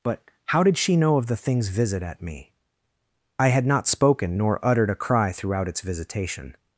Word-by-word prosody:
But, - - -4 0.3
how 160 +4 +3
did 195 -3 +4
she 185 - +2
know 155 -3 +4
of 125 -4 -2
the 120 - -2
Thing's 120 -1 -2
visit 100 -2 -2
at 85 -2 -11
me? 75 -5 -13 0.9
I 130 0 +5
had 130 0 +2
not 140 +1 +1
spoken 120 -10 +2
nor 105 0 0
uttered 115 -4 +3
a 100 - -1
cry 110 -1 0
throughout 95 0 -4
Its 85 - -5
visitation. 95 +1 -8
110 Hz, 195 wpm, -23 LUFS, 95-130 Hz, 0.9 s, I